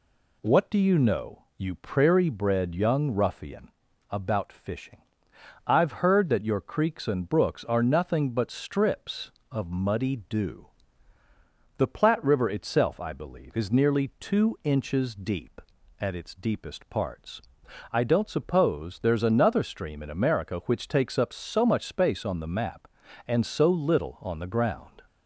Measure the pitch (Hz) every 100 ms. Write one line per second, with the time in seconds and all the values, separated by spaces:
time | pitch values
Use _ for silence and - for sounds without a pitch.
0 | _ _ _ _ 107 151 - 208 196 175
1 | 120 78 58 - _ _ 95 90 - -
2 | 147 185 175 101 101 95 90 85 107 135
3 | 147 101 95 - 76 64 - _ _ _
4 | _ 104 95 104 - - - 87 - -
5 | _ _ _ - - - - 143 165 -
6 | 180 196 180 110 107 101 - - 156 -
7 | - 92 87 160 98 - - 117 120 156
8 | 180 160 143 120 117 - - 196 208 -
9 | - - - _ _ 113 87 90 98 110
10 | 131 135 98 107 95 - - _ _ _
11 | - _ _ _ _ _ _ - 131 -
12 | 214 233 139 139 113 107 - 156 98 -
13 | 82 71 76 - - 113 98 123 143 143
14 | 139 _ - 202 220 - 151 139 - 135
15 | 127 101 95 92 - - - _ - -
16 | 98 87 82 - 113 104 76 - - 110
17 | 78 - - - - _ - - - 117
18 | 123 170 214 151 - 180 143 76 82 -
19 | 113 117 113 113 190 226 - - 80 76
20 | 73 82 135 131 82 90 - 117 - 143
21 | 131 - 120 - - 220 240 135 - -
22 | 180 101 107 87 80 92 104 - - _
23 | - - - 120 113 - 156 180 147 160
24 | 73 - 95 82 92 113 120 78 78 -
25 | _ _